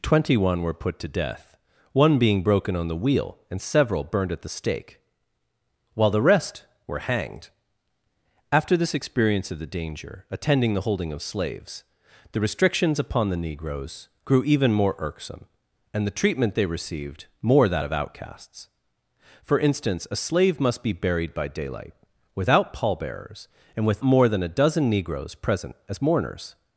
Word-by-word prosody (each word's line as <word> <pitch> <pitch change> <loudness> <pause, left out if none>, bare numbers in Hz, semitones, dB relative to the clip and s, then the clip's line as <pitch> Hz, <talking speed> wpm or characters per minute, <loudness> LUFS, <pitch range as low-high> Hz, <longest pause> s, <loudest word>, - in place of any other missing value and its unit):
Twenty 155 -3 +4
one 95 -5 +2
were 85 -1 -2
put - - -6
to - - -7
death, - - -6 0.4
one 150 +2 +6
being 105 -6 +3
broken 100 -1 +2
on 85 -1 -3
the 80 - -4
wheel 130 +11 0
and 95 +2 -7
several 150 -1 +2
burned 95 -4 -2
at 85 - -6
the - - -11
stake, - - -5 0.9
while 110 -1 +4
the 105 +1 +1
rest - - +3 0.2
were - - -5
hanged. - - -4 1.0
After 155 +5 +4
this 170 -1 0
experience 110 -9 0
of 85 - -7
the 80 - -8
danger 85 +2 -9
attending 130 -7 +1
the 95 - -1
holding 95 -6 -3
of 75 - -9
slaves, - - -6 0.5
the 110 - -2
restrictions 160 - +2
upon 120 -7 0
the 90 - -2
negroes 75 -4 -8 0.2
grew 130 -1 +4
even 140 -4 +4
more 100 -2 +2
irksome - - -9 0.5
and 105 -1 -1
the 100 - -5
treatment 130 - +1
they 110 - +2
received 80 -4 -7 0.2
more 130 0 +6
that 80 -5 -1
of 75 - -7
outcasts. 75 -2 -8 0.7
For - - +2
instance, 145 - 0
a 100 - -5
slave 180 - +2
must 125 -4 0
be 110 - -1
buried 85 -3 -2
by - - -4
daylight, 70 -4 -9 0.4
without - - +3
pallbearers - - -5 0.3
and 110 - -1
with 105 -1 +1
more 130 -2 +7
than 105 -4 -1
a 85 - -2
dozen 145 - +2
negroes 95 -5 -3
present - - -3
as - - -9
mourners. - - -1
105 Hz, 165 wpm, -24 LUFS, 85-135 Hz, 1.0 s, more